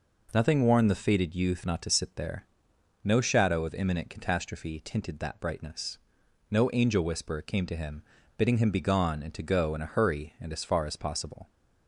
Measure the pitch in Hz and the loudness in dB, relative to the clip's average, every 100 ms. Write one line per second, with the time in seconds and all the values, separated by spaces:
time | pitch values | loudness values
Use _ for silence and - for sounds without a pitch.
0 | _ _ _ 110 117 147 120 117 110 - | _ _ _ 2 4 4 6 6 6 4
1 | - 101 87 90 90 90 92 82 - - | 2 2 2 2 0 0 -2 -4 -2 -2
2 | - - 82 85 _ _ _ _ _ _ | -2 -6 -6 -8 _ _ _ _ _ _
3 | 101 113 120 123 95 82 80 - 95 85 | 2 2 4 4 4 2 -2 -2 0 0
4 | - - - 87 - - 82 78 - 110 | -4 -8 -2 -2 -2 -10 -8 -10 -6 -6
5 | 92 76 76 - 85 - 76 - - - | -6 -6 -8 -4 -6 -6 -10 -10 -10 -12
6 | _ _ _ _ _ 104 127 123 120 101 | _ _ _ _ _ 0 2 2 2 2
7 | 82 80 - 78 - 101 90 82 76 76 | 0 -4 -6 -8 -4 -4 -2 -6 -8 -10
8 | - _ _ - 113 120 113 92 87 95 | -16 _ _ -2 0 4 2 2 2 2
9 | 85 73 78 - 80 92 78 78 78 - | 2 -2 -8 -10 0 0 0 -2 -4 2
10 | 107 73 76 _ 82 78 - 87 76 - | 2 0 -8 _ -10 -10 0 0 0 -6
11 | 78 76 76 - - _ _ _ | -6 -6 -8 -14 -20 _ _ _